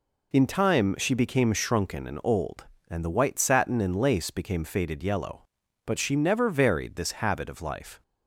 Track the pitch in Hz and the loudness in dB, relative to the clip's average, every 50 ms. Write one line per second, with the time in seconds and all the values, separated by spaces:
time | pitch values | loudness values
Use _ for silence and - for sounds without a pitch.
0 | _ _ _ _ _ _ - 139 135 - - 185 196 196 180 131 101 98 - - | _ _ _ _ _ _ 4 4 4 4 2 2 2 4 4 4 4 2 0 0
1 | - - 131 113 123 - - 135 123 113 104 - - - 123 107 98 - - 73 | 0 -2 2 0 0 0 2 2 2 2 2 0 0 0 2 0 0 0 -4 -8
2 | 65 64 69 73 - - 117 95 78 - - - - - - _ _ _ - 85 | -8 -8 -8 -4 0 0 0 0 0 -4 -8 -14 -20 -20 -20 _ _ _ -6 -4
3 | 82 82 85 107 135 123 - - - - 135 131 - - 123 117 101 92 90 95 | -4 -2 0 0 0 0 0 -4 0 2 4 2 2 2 0 0 0 0 0 0
4 | 123 143 123 85 - - - 95 87 - 95 85 80 - - 101 87 76 78 71 | 2 2 2 0 -2 -4 -6 -8 -4 -4 -4 -4 -4 -2 -2 -2 -2 -2 -6 -6
5 | 82 98 101 92 67 - - - _ _ _ _ _ _ _ _ _ - - - | -4 -2 -2 -2 -4 -8 -12 -16 _ _ _ _ _ _ _ _ _ -6 -4 -4
6 | - - 143 147 147 175 214 226 247 226 170 139 139 120 87 71 64 55 - - | -2 0 0 2 2 2 2 2 0 0 2 4 4 4 4 2 -2 -6 -8 -6
7 | 85 - - - 113 107 92 76 - - 73 - 85 76 64 50 50 - - - | -6 -6 -4 -2 -2 -2 0 -2 -4 -10 -10 -8 -6 -6 -6 -8 -10 -16 -20 -20
8 | _ _ _ _ _ | _ _ _ _ _